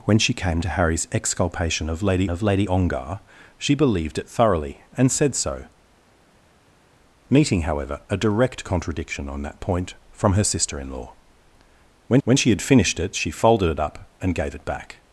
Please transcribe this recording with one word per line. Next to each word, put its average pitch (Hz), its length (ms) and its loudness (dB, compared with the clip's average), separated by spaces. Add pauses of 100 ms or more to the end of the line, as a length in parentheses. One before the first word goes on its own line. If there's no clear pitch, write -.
When 104 120 4
she 113 160 2
came 85 280 -2
to 85 80 -2
Harry's 82 420 0
exculpation 85 760 -2
of 82 120 -4
Lady 95 280 2
of 87 120 -4
Lady 101 260 2
Ongar, 85 540 -2 (360)
she - 180 0
believed 101 440 0
it - 100 -10
thoroughly, 85 540 0 (140)
and 127 140 4
said 143 240 0
so, 65 300 -6 (1600)
meeting, 120 340 4
however, 71 460 -4
a 101 80 -2
direct 110 460 0
contradiction 78 680 -6
on 71 140 -8
that - 180 -12
point 90 340 -4 (160)
from 98 240 2
her 101 100 2
sister - 340 -4
in 67 120 -10
law. 65 240 -12 (920)
When 127 160 4
when 127 140 4
she 127 140 4
had 92 120 2
finished 117 360 4
it, 90 160 -4
she - 160 -4
folded 107 400 4
it 73 80 -4
up - 300 -6 (120)
and 90 140 0
gave 73 200 -4
it 76 100 -16
back. - 360 -10 (120)